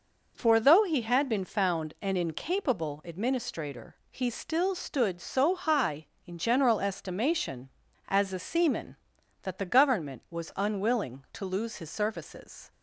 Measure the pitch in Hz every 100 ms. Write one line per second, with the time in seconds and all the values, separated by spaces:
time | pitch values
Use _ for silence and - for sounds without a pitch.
0 | _ _ _ - 226 226 233 359 403 302
1 | 214 254 277 208 185 214 190 165 156 -
2 | 196 190 170 156 - 381 320 190 156 147
3 | 175 165 233 262 - - 147 127 120 -
4 | _ - 247 - - 320 370 370 - 285
5 | 214 180 - - 294 370 - 302 185 151
6 | - _ - 170 226 262 262 220 202 -
7 | - 180 262 339 - 127 135 _ _ _
8 | - 196 196 185 - 330 339 185 - 135
9 | _ _ _ _ - 175 180 247 285 214
10 | 147 135 _ 170 165 - 208 208 208 247
11 | 139 135 _ - 190 185 226 - 156 -
12 | 214 196 - 165 - - - _